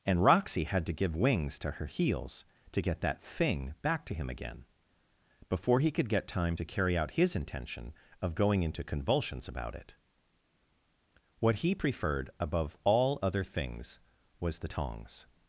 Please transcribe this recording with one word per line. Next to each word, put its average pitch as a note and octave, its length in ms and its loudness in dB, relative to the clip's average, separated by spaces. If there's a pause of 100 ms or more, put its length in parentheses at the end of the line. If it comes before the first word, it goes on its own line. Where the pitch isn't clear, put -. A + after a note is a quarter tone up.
and F2+ 180 4
Roxy C#3 400 4
had F2 220 0
to E2+ 80 -2
give E2 220 0
wings E2+ 440 2
to D#2 120 -2
her D#2 140 -6
heels D2+ 600 -2 (260)
to G2+ 100 2
get E2+ 200 0
that C#2+ 200 -2
thing D2 600 -2
back D#3+ 240 -2
to - 80 -6
him D2 180 -2
again A#1 340 -10 (880)
before B2 300 4
he D#3 100 4
could D3 180 0
get G2+ 200 2
time E2+ 280 2
to F2 120 -2
carry F2+ 320 2
out D#2 140 0
his F3 240 2
intention C2+ 580 -6 (280)
of E2+ 140 -4
going G2+ 260 4
into D#2+ 220 -2
convulsions D2 640 -2
about B1 260 -8
it. - 220 -16 (1400)
What A2+ 180 4
he F3 160 0
preferred D2+ 560 -2 (100)
above D#2+ 440 -2
all B2+ 400 4
other G2 200 0
things A#1+ 560 -6 (400)
was E2+ 200 -2
the - 80 -8
tongs. A#1+ 640 -8 (220)